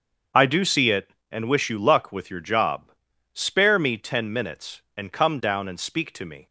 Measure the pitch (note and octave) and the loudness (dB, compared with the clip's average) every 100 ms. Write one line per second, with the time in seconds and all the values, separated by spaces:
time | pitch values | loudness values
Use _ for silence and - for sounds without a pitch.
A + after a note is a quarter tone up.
0 | _ _ _ B2+ C3+ D#3 F#3+ D3 A#2+ G2 | _ _ _ 4 4 2 0 2 2 2
1 | - _ _ A2+ A2+ C#3 - G#2+ A2 D3 | -2 _ _ -8 -2 -2 -2 0 4 4
2 | - G2 - F2+ D#2+ A2 F#2 C2+ _ _ | 2 -10 -8 -12 -2 0 2 -2 _ _
3 | _ _ _ - - - G#3 G3+ C#3+ A2+ | _ _ _ -8 -2 2 4 4 2 -2
4 | - B2 A2 A#2 G2 - - - _ - | -4 -4 -2 -4 -6 -10 -16 -18 _ -12
5 | G2 - D#3+ D3 A2 G2 G2 F2 - D#3+ | -12 0 0 2 -2 -2 -4 -8 -8 -8
6 | - - F2+ C#2+ - | -8 -12 -14 -14 -18